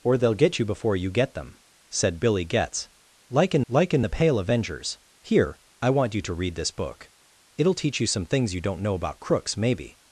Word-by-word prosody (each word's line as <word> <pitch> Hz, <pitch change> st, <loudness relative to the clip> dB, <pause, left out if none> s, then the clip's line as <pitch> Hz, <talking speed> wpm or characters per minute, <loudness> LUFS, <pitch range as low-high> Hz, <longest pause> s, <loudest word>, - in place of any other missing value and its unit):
"Or 125 Hz, +2 st, +4 dB
they'll 120 Hz, -3 st, +3 dB
get 155 Hz, +7 st, +3 dB
you 120 Hz, -, +1 dB
before 105 Hz, 0 st, -1 dB
you 95 Hz, +1 st, -3 dB
get -, -, +1 dB
them," -, -, -12 dB, 0.3 s
said 85 Hz, -, 0 dB
Billy 100 Hz, -5 st, +2 dB
Getz. 80 Hz, -, -1 dB, 0.4 s
"Like 155 Hz, +9 st, +3 dB
in 155 Hz, -5 st, +4 dB
like 150 Hz, +8 st, +3 dB
in 145 Hz, -6 st, +4 dB
'The 110 Hz, -, 0 dB
Pale 160 Hz, -3 st, +3 dB
Avengers.' 110 Hz, -1 st, -2 dB, 0.2 s
Here, -, -, +2 dB, 0.2 s
I 125 Hz, -, +3 dB
want 130 Hz, -5 st, +2 dB
you 105 Hz, -, -2 dB
to 90 Hz, -, -5 dB
read 90 Hz, 0 st, -4 dB
this 80 Hz, -2 st, -2 dB
book. -, -, -9 dB, 0.5 s
It'll 185 Hz, +5 st, +4 dB
teach 150 Hz, -7 st, -2 dB
you 115 Hz, -, +1 dB
some 95 Hz, -4 st, 0 dB
things 115 Hz, -, 0 dB
you 90 Hz, -, -4 dB
don't 95 Hz, +2 st, -4 dB
know 105 Hz, -1 st, 0 dB
about 90 Hz, -, -5 dB
crooks, -, -, -1 dB
maybe." 120 Hz, +4 st, -2 dB
115 Hz, 220 wpm, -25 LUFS, 95-135 Hz, 0.5 s, Or